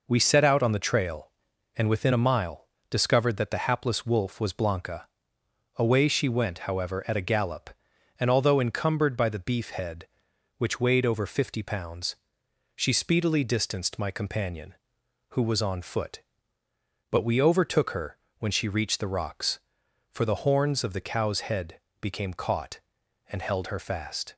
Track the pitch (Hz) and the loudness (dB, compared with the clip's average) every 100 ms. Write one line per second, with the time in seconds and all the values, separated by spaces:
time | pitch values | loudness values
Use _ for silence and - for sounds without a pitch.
0 | - 120 - 147 143 139 120 104 - 117 | 2 2 6 6 6 4 2 0 0 0
1 | 90 78 - _ _ _ _ - 107 110 | 0 -6 -12 _ _ _ _ -2 2 2
2 | 131 123 123 123 87 73 _ _ _ 117 | 2 4 4 2 -2 -8 _ _ _ -2
3 | - 123 120 101 107 95 - 123 127 113 | 4 4 2 -2 -2 -2 -2 -2 -2 -2
4 | 113 117 95 - 104 - 107 92 - 82 | 0 0 0 -4 -4 0 0 0 -4 -10
5 | - _ _ _ _ _ _ - 117 131 | -12 _ _ _ _ _ _ -2 4 4
6 | 147 - 139 120 107 87 - 95 90 95 | 4 2 0 0 0 -2 -4 -2 -2 -4
7 | - 107 92 107 95 78 - - _ _ | -2 -4 0 0 0 -6 -12 -20 _ _
8 | _ _ 123 131 139 143 120 - 160 156 | _ _ 2 4 6 4 2 0 0 2
9 | 147 123 117 104 - 120 - - 87 85 | 0 2 0 0 -2 -2 -2 -6 -6 -10
10 | - _ _ _ _ _ 113 - 123 127 | -16 _ _ _ _ _ -4 0 4 4
11 | 120 107 98 - 127 113 - 101 85 87 | 2 0 -2 -2 -2 -4 -4 -6 -6 -8
12 | - - _ _ _ _ _ - - 117 | -10 -10 _ _ _ _ _ -4 0 0
13 | - 170 165 156 123 117 - 98 - - | 2 2 2 0 2 0 -2 -4 -6 -4
14 | 101 - 104 110 95 82 76 - _ _ | -6 -4 -4 -2 -4 -6 -12 -20 _ _
15 | _ _ _ - 113 110 104 92 - 107 | _ _ _ -2 0 0 0 -4 -4 -6
16 | - - _ _ _ _ _ _ _ _ | -6 -12 _ _ _ _ _ _ _ _
17 | _ 104 113 120 147 175 175 - - 92 | _ 0 2 4 4 4 2 2 0 -4
18 | 78 - _ _ 107 - 107 104 107 - | -8 -12 _ _ -2 -2 -2 -2 -2 -2
19 | 101 92 78 - - - _ _ _ _ | -2 -2 -4 -4 -6 -6 _ _ _ _
20 | _ - 110 101 143 139 143 139 113 92 | _ -4 0 2 2 2 2 0 -2 -6
21 | - 117 110 101 - 104 82 - _ _ | -4 -2 0 -2 -4 -4 -4 -14 _ _
22 | 104 - 98 90 - 90 67 - _ _ | -8 -4 -6 -4 -2 -2 -4 -16 _ _
23 | _ _ _ 95 - 95 90 98 - 87 | _ _ _ -8 -2 -4 -2 -8 -6 -8
24 | 73 - - | -6 -10 -10